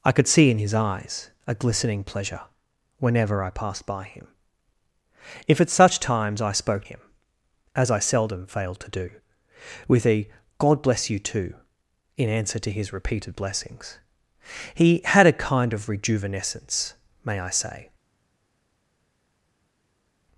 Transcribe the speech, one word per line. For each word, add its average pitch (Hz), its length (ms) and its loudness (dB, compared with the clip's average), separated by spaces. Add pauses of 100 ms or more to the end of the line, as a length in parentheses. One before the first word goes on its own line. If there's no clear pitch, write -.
I 135 80 4
could 127 160 4
see 151 220 6
in 113 80 2
his 104 160 -2
eyes 107 560 -4 (160)
a 120 80 -6
glistening 110 500 -2
pleasure, 98 380 -8 (560)
whenever 110 460 2
I 92 80 -6
passed - 340 -8
by 98 180 -8
him: - 240 -20 (1200)
if 156 140 6
at 160 80 4
such - 300 6
times 107 420 -2
I 104 120 -2
spoke 104 320 -2
him, - 180 -20 (760)
as 127 160 0
I 110 80 2
seldom 104 480 -2
failed 92 340 -6
to - 100 -16
do, 92 200 -8 (800)
with 120 180 4
a 107 220 2 (300)
"God 147 240 4
bless 123 260 0
you 104 100 -2
too!" 95 360 -4 (640)
in 120 100 0
answer 110 300 -2
to 107 140 -6
his 101 200 -6
repeated 98 420 -6
blessings, - 640 -10 (760)
he 170 320 6
had 196 200 6
a 156 160 4
kind 123 300 0
of 104 140 -6
rejuvenescence 101 1040 -6 (320)
(may 101 160 -4
I 90 80 -8
say?) - 420 -8 (2500)